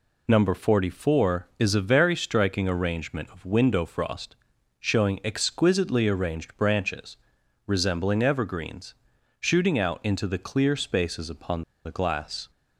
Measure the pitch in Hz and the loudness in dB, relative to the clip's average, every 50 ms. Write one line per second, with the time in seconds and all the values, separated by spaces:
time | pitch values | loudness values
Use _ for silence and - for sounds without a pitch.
0 | _ _ _ _ _ - 113 107 104 95 87 - - - 107 101 95 90 - - | _ _ _ _ _ 4 4 4 4 2 0 -2 2 2 2 4 2 -2 -6 -4
1 | - 143 151 143 107 92 87 87 - _ _ _ 117 101 95 104 95 98 127 143 | -2 0 2 2 2 2 0 -2 -6 _ _ _ 0 2 2 0 2 2 4 4
2 | 170 175 170 - - - - 113 101 95 - 101 95 95 90 87 90 85 85 82 | 4 2 0 -4 -4 -2 0 2 2 2 0 -2 -2 0 0 0 -2 -2 -2 -4
3 | 76 - - 78 - - - - - 90 101 113 127 131 101 90 82 - - - | -8 -8 -10 -10 -10 -10 -14 -16 -6 0 2 4 4 4 2 0 -2 -2 -4 -6
4 | 80 - - - - - - _ _ _ _ _ _ _ _ _ - - - 113 | -4 -4 -6 -10 -12 -16 -18 _ _ _ _ _ _ _ _ _ -4 0 2 2
5 | 104 98 95 - - 110 107 - - - - - 165 175 190 196 185 104 120 123 | 2 2 0 -2 -6 -8 -4 -4 -6 -6 0 2 2 4 4 2 0 0 0 2
6 | 113 104 98 92 92 85 80 82 - - _ _ 107 104 104 104 92 - - 71 | 2 2 2 0 -2 -4 -4 -6 -10 -12 _ _ 2 2 2 2 -2 -4 -8 -10
7 | - - - _ _ _ _ _ _ _ _ _ _ - 101 92 87 98 87 85 | -16 -18 -20 _ _ _ _ _ _ _ _ _ _ -2 -2 0 0 0 0 0
8 | 90 98 104 107 120 135 147 135 113 87 95 85 78 76 78 92 - - - _ | 0 0 0 2 2 2 2 0 -4 -4 -4 -8 -8 -8 -12 -14 -16 -18 -20 _
9 | _ _ _ _ _ _ _ _ - - 170 175 180 190 160 117 95 87 80 - | _ _ _ _ _ _ _ _ -2 2 2 2 2 2 2 2 2 0 -2 -2
10 | - 107 98 92 110 90 95 90 - - - 135 139 139 143 139 - - - 95 | -2 -2 -2 0 -2 -4 -4 -6 -6 -4 0 2 2 2 0 -2 -4 -2 0 0
11 | 87 82 - - 80 80 82 - - - 87 82 82 _ _ _ _ 82 - - | 0 -2 -4 -10 -10 -10 -12 -14 -6 -4 -4 -4 -4 _ _ _ _ -10 -4 -2
12 | 92 85 80 76 76 - - - - _ _ _ _ _ _ | -2 -2 -2 -4 -6 -10 -12 -12 -12 _ _ _ _ _ _